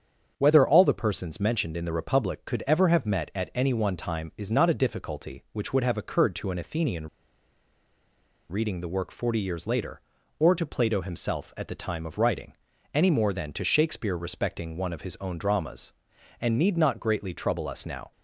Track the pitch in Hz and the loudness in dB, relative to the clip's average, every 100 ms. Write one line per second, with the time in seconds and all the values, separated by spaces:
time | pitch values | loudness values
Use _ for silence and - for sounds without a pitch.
0 | _ _ _ _ 143 151 - 160 175 - | _ _ _ _ 6 6 8 6 6 2
1 | 110 98 85 - 104 120 82 82 85 82 | 0 0 -4 0 0 0 -2 -2 -2 -2
2 | - 135 104 78 - 117 - 156 185 165 | 2 0 0 -4 -4 -4 0 2 4 4
3 | 107 95 78 - 92 123 135 117 104 90 | 2 0 -2 -4 -4 -2 0 2 0 -2
4 | - 80 80 - 98 117 175 120 131 95 | -4 -4 -4 -8 -2 2 2 2 0 -2
5 | - 73 - 67 _ 107 - 131 127 107 | -6 -8 -8 -12 _ -6 0 0 0 -2
6 | - - 123 - 98 90 - 156 156 85 | -2 2 2 0 -4 -4 -4 -2 -2 -2
7 | 78 _ _ _ _ _ _ _ _ _ | -8 _ _ _ _ _ _ _ _ _
8 | _ _ _ _ - 95 110 90 85 95 | _ _ _ _ -6 -2 -2 -2 -2 -4
9 | 90 - 120 113 95 85 110 123 76 - | -4 -4 -2 0 -2 -4 -2 -2 -4 -12
10 | _ _ _ _ 160 180 160 - 113 104 | _ _ _ _ 4 4 -2 0 0 0
11 | 90 87 - 78 - - 101 90 - 85 | -2 -4 -2 -2 -6 -10 -8 -6 -6 -4
12 | 80 92 117 98 - _ _ _ _ 143 | -6 0 0 0 -8 _ _ _ _ 2
13 | 185 135 107 90 76 - - - 160 - | 2 4 2 0 -6 -4 0 2 0 0
14 | 107 87 85 - 98 - 82 82 92 82 | -2 -2 -4 -2 -4 -4 -8 -4 -4 -4
15 | 95 - 95 87 101 101 73 - - _ | -6 -6 -4 -2 0 0 -2 -8 -12 _
16 | _ _ - - 120 113 185 165 151 110 | _ _ -20 -4 0 2 2 4 2 2
17 | 113 107 98 85 110 85 73 67 82 67 | -2 0 -2 -2 -2 -2 -2 -4 -6 -8
18 | - _ | -10 _